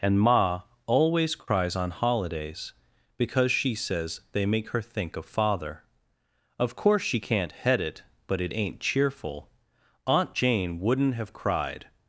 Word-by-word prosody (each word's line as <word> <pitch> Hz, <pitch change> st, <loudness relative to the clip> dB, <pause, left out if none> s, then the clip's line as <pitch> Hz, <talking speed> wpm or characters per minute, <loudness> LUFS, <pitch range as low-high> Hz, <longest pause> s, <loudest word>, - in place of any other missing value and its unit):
And 100 Hz, 0 st, +3 dB
ma 100 Hz, -5 st, +4 dB, 0.2 s
always 160 Hz, +6 st, +3 dB
cries 90 Hz, -1 st, 0 dB
on 90 Hz, -1 st, -2 dB
holidays 85 Hz, -9 st, -2 dB, 0.4 s
because 125 Hz, +1 st, +2 dB
she 130 Hz, -2 st, +2 dB
says 85 Hz, -6 st, -3 dB
they 100 Hz, -1 st, 0 dB
make 110 Hz, +2 st, 0 dB
her 120 Hz, -, -1 dB
think 105 Hz, -6 st, -6 dB
of 80 Hz, -, -7 dB
father. 105 Hz, +3 st, -1 dB, 0.7 s
Of 120 Hz, 0 st, -1 dB
course 210 Hz, -1 st, +4 dB
she 120 Hz, -, +1 dB
can't 105 Hz, -7 st, -1 dB
head -, -, +2 dB
it, -, -, -5 dB, 0.2 s
but 95 Hz, -1 st, -1 dB
it 90 Hz, -1 st, -3 dB
ain't 105 Hz, -4 st, -3 dB
cheerful. 135 Hz, -, -1 dB, 0.6 s
Aunt -, -, +2 dB
Jane 95 Hz, -9 st, +1 dB
wouldn't 130 Hz, +5 st, +2 dB
have 110 Hz, -2 st, -6 dB
cried. -, -, -3 dB
105 Hz, 150 wpm, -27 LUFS, 90-125 Hz, 0.7 s, ma